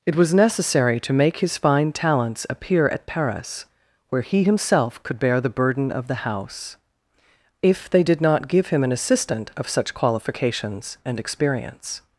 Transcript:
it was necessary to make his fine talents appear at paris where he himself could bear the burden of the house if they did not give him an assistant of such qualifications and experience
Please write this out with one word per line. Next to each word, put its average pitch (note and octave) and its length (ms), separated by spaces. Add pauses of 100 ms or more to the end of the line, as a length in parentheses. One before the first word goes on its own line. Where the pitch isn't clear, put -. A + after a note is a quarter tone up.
it E3 100
was E3 180
necessary D#3+ 680
to - 120
make C#3+ 240
his F3+ 200
fine D3 360
talents B2 560
appear D#3 400
at - 180
paris - 600 (420)
where B2+ 140
he G3 220
himself F3+ 600
could A#2 160
bear B2+ 220
the B2+ 80
burden C3 420
of B2+ 160
the B2+ 180
house - 520 (840)
if F#3 280
they F3+ 120
did D#3+ 200
not D3+ 260
give F3+ 200
him D3 140
an B2+ 120
assistant A#2+ 640
of - 100
such - 260
qualifications A2+ 1120
and A#2+ 160
experience - 800 (180)